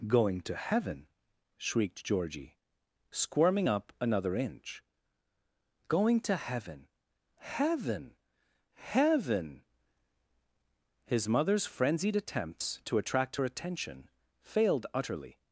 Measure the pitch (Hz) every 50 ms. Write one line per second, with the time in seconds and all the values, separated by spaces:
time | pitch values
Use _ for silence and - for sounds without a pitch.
0 | 113 107 120 120 110 101 92 92 - - 87 - - - 208 240 190 104 76 69
1 | 73 _ _ _ _ _ _ _ _ _ _ _ - - - 117 107 90 _ -
2 | - - 107 92 87 80 76 73 67 71 _ _ _ _ _ _ _ _ _ _
3 | _ _ - - - - - 147 160 180 190 202 190 135 104 101 - - _ _
4 | 120 117 110 98 92 92 90 113 135 104 69 - _ - - - _ _ _ _
5 | _ _ _ _ _ _ _ _ _ _ _ _ _ _ _ _ _ - 156 180
6 | 208 226 240 226 233 - 196 160 - - 127 120 - 87 78 69 69 _ _ _
7 | _ _ _ _ _ _ _ _ - - - - 277 320 339 294 196 127 107 82
8 | 69 120 _ _ _ _ _ _ _ _ _ _ _ _ _ - - - - 240
9 | 285 311 330 285 190 131 110 95 82 76 69 65 _ _ _ _ _ _ _ _
10 | _ _ _ _ _ _ _ _ _ _ _ _ _ _ _ _ _ _ _ _
11 | _ - 127 117 98 104 113 131 156 180 208 208 - - - - 127 135 165 156
12 | 180 208 202 208 - - - 127 87 80 80 _ - - - - _ - 123 107
13 | 101 - - 131 131 - - - 135 127 _ - - 180 180 - - - 69 -
14 | - - _ _ _ _ _ _ _ - - 214 226 202 160 127 110 - - 127
15 | 135 - 104 78 69 - - _ _ _